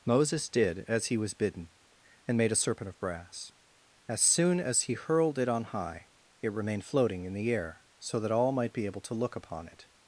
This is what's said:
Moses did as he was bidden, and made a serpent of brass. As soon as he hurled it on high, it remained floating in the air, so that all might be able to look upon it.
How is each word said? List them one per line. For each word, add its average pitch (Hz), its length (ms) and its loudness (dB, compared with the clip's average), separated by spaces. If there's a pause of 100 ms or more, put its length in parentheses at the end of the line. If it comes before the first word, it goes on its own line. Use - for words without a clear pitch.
Moses 143 440 2
did 92 380 2
as 113 200 0
he 120 100 0
was 107 180 -2
bidden, 92 340 -2 (580)
and 120 100 0
made 113 140 4
a 107 100 2
serpent 107 280 -2
of 90 80 -14
brass. 87 540 -8 (560)
As 117 140 -2
soon 175 380 4
as 127 240 0
he 123 100 -2
hurled 160 440 2
it 127 100 2
on 117 180 0
high, 85 420 -6 (340)
it 113 100 0
remained 104 340 -2
floating 104 420 2
in 92 80 -6
the 107 200 0
air, 82 320 -4 (140)
so - 220 -4
that 107 100 -2
all 123 220 2
might 120 200 -2
be 113 120 -4
able 98 180 -6
to - 120 -8
look 117 200 -2
upon 82 320 -10
it. - 220 -20 (180)